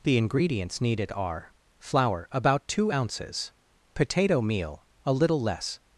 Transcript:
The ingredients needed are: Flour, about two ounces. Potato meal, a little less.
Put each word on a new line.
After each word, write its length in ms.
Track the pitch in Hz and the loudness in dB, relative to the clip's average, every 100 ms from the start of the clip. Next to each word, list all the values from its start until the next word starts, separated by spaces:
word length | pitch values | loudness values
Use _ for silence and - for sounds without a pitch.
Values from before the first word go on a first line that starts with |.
The 140 | 156 123 | 4 2
ingredients 640 | 110 139 175 113 90 - | 4 2 0 0 -4 -2
needed 300 | 120 110 98 | 0 0 -2
are: 400 | - 92 82 - _ _ _ | -4 -4 -6 -10 _ _ _
Flour, 500 | - 143 123 87 - | -2 2 2 0 -4
about 360 | 135 135 139 - | 0 2 2 -2
two 240 | - 208 | -2 0
ounces. 640 | 147 117 - 98 - - _ _ _ _ | 0 -2 -6 -8 -8 -10 _ _ _ _
Potato 460 | - 147 175 196 156 | -2 0 2 2 2
meal, 440 | 110 107 80 73 _ _ | 2 0 -2 -8 _ _
a 60 | 143 | -2
little 300 | 131 160 156 | 2 2 2
less. 400 | 110 82 - - _ | -2 -4 -8 -12 _